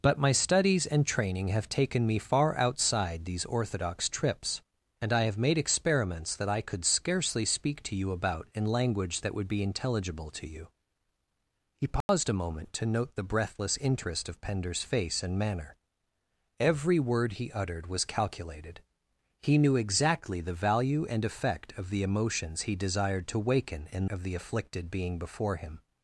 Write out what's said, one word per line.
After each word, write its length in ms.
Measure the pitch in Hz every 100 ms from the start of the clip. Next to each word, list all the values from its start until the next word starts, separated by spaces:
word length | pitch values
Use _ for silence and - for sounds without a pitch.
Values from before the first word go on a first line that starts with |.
But 160 | 139 147
my 140 | 139
studies 560 | 131 - 185 196 185 -
and 180 | 151
training 440 | 147 - 101 92 95
have 200 | 107 -
taken 380 | - 135 127 113
me 100 | 110
far 400 | - 131 156 -
outside 680 | 123 127 - 113 90 82
these 200 | 85 90
orthodox 640 | - 117 110 98 90 - -
trips, 540 | - 143 - - - _ _ _ _
and 140 | 110
I 80 | 117
have 160 | 113 104
made 220 | 127 165
experiments 760 | - - 170 143 98 85 82
that 140 | - 101
I 100 | 104
could 240 | - 101
scarcely 600 | 82 - - 185 - 117
speak 380 | 110 - 147 147
to 120 | -
you 160 | 98 95
about 360 | 90 95 82 -
in 100 | 107
language 560 | 107 120 127 98 90 -
that 140 | 104
would 120 | - 98
be 160 | 104
intelligible 680 | 98 95 131 113 92 80 78
to 160 | - 80
you." 220 | 80 - _ _ _ _ _ _ _ _ _ _ _
He 100 | 143
paused 420 | - - 190 -
a 120 | 98
moment 320 | 85 78 -
to 120 | - 113
note 280 | 113 123
the 140 | - 98
breathless 480 | 107 104 - 101 -
interest 500 | 139 135 - 80 -
of 140 | 87
Pender's 420 | - 98 90 87
face 380 | - 127 85 -
and 160 | 90 95
manner. 380 | 107 92 76 - _ _ _ _ _ _ _ _
Every 400 | 143 151 156 175
word 340 | 123 120 120
he 180 | 104 120
uttered 340 | 107 92 85
was 200 | 85 92
calculated; 760 | - - 104 - 85 78 80 82 _ _ _ _ _ _
he 200 | - 147
knew 160 | 143
exactly 680 | 131 107 98 147 165 - 90
the 180 | 85 85
value 460 | 104 110 131 147
and 180 | 156 113
effect 540 | 107 - 131 95 - -
of 140 | 92
the 100 | 101
emotions 600 | 98 101 113 - 82 80
he 120 | -
desired 520 | 95 98 98 98 95 87
to 120 | 113
waken 480 | 107 131 - 78 78
in 160 | 92 95
of 140 | 95
the 120 | 92 87
afflicted 540 | - 113 - 92 85
being 300 | 95 90 87
before 380 | 85 - 107 90
him. 240 | 80 76 _ _